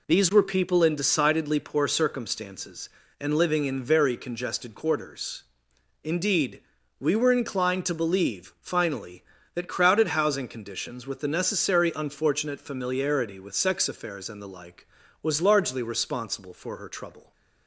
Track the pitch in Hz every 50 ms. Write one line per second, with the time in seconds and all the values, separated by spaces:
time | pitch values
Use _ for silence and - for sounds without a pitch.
0 | _ - 160 190 196 170 196 208 196 - - 190 180 185 180 180 170 160 156 139
1 | 139 - - 160 147 151 156 160 156 147 151 147 143 - - 147 143 135 - -
2 | 160 147 - 135 117 110 - - 107 98 98 92 - - 90 - - - _ -
3 | _ _ _ _ 143 147 151 156 175 160 151 151 147 135 131 135 123 120 156 160
4 | 147 135 123 120 - 127 120 113 123 117 107 - - 117 113 - - 160 156 120
5 | 95 76 71 - - - - - _ _ _ _ _ _ _ _ _ _ _ _
6 | _ 156 170 175 170 208 196 170 139 113 101 - _ _ _ _ _ _ _ _
7 | 131 151 196 220 247 254 247 247 240 - - 190 180 180 180 190 180 - 170 156
8 | 165 165 180 196 175 135 104 90 90 - _ _ _ - 180 175 175 170 147 110
9 | 92 90 90 90 _ _ - _ _ _ _ 175 180 - - - 180 180 196 214
10 | 220 170 143 160 151 151 135 139 131 113 - 117 101 104 95 - - - 120 123
11 | 120 135 135 - - 143 147 175 185 - 202 - - - 185 175 175 170 - 151
12 | 151 143 - - 156 151 139 - - 151 143 - - - 139 127 127 127 131 131
13 | 139 143 151 139 123 104 98 95 95 98 - - - 185 185 185 - - 123 -
14 | - 110 101 98 95 - 107 101 101 98 92 90 87 90 - - - _ _ _
15 | - - _ _ - 160 143 - 170 196 214 208 175 - 131 131 117 113 113 -
16 | - - 147 123 113 107 - - 95 92 90 - - 120 107 90 101 98 - -
17 | 104 90 82 - - _ _ _ _ _ _ _ _